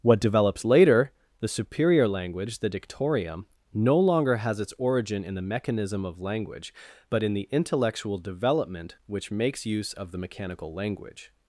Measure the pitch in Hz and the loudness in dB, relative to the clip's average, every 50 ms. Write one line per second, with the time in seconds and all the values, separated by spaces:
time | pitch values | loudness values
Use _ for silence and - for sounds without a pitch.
0 | - 117 113 101 117 110 104 110 104 101 95 - - 110 127 160 190 156 117 113 | 8 6 6 6 4 2 4 4 2 2 0 -2 2 4 8 8 8 8 8 4
1 | 139 - _ _ _ _ _ _ - 110 - - 107 _ - - 151 175 175 156 | 4 0 _ _ _ _ _ _ -8 -6 -4 -4 -6 _ -2 0 2 4 4 4
2 | 123 104 98 92 90 90 87 90 98 117 110 - - 104 95 98 - - - - | 4 4 2 -4 -6 -6 -6 -6 -6 -8 -6 -4 -4 -4 -4 -4 -10 -12 -8 -6
3 | 135 147 156 117 87 82 80 85 95 _ _ _ _ _ - 104 110 123 143 175 | -2 -2 -2 -2 -2 -4 -8 -12 -14 _ _ _ _ _ -2 2 4 4 6 6
4 | 190 185 170 160 147 131 123 110 107 117 107 104 104 - - - 127 127 131 127 | 6 4 4 4 2 2 0 0 0 -4 -2 -2 -4 -8 -6 -2 0 0 2 0
5 | 113 101 107 101 92 92 98 92 92 95 107 127 - - 120 110 104 95 104 98 | 0 -2 -4 -4 -4 -6 -6 -6 -4 -4 -4 -4 -4 -2 -2 -2 -2 -4 -4 -4
6 | 95 90 82 90 92 98 107 113 104 - - - - - _ - - - - - | -6 -6 -8 -8 -8 -6 -4 -6 -6 -8 -10 -14 -16 -16 _ -20 -20 -20 -20 -20
7 | _ _ 120 110 107 104 101 101 98 _ - 151 165 - 160 139 120 110 - - | _ _ 0 0 2 2 0 -2 -2 _ 0 0 0 2 0 2 2 0 0 -4
8 | - 107 101 92 85 98 92 90 107 123 151 160 101 76 92 85 82 - - _ | -6 -4 -6 -4 -6 -10 -6 -2 0 0 2 0 -2 -4 -8 -12 -12 -14 -16 _
9 | _ - 104 98 - - 107 104 117 135 139 - - 113 107 107 101 - - - | _ -8 -8 -8 -6 -6 -4 -2 -2 -2 -2 -4 -6 -4 -4 -4 -4 -6 -10 -10
10 | 98 87 87 90 92 90 - - 101 90 87 - 82 78 80 92 101 104 98 - | -12 -10 -8 -10 -10 -10 -10 -10 -10 -10 -8 -10 -12 -10 -8 -6 -4 -4 -4 -6
11 | - - - - - - _ _ _ | -10 -18 -18 -20 -20 -20 _ _ _